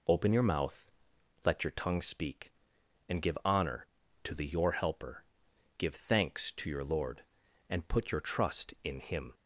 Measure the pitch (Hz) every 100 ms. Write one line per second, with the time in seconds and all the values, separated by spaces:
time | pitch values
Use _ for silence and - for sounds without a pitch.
0 | - 85 104 113 120 76 71 - - _
1 | _ _ _ _ 98 90 80 - 90 87
2 | - - 76 - - _ _ _ _ _
3 | - 85 85 76 95 98 80 60 - _
4 | _ _ - 73 73 82 87 - 82 -
5 | 62 - _ _ _ _ _ - 82 -
6 | - 110 82 - - - 82 71 69 78
7 | 65 - - _ _ _ _ 90 - 120
8 | - 78 - - 98 - - - 80 67
9 | - 82 60 -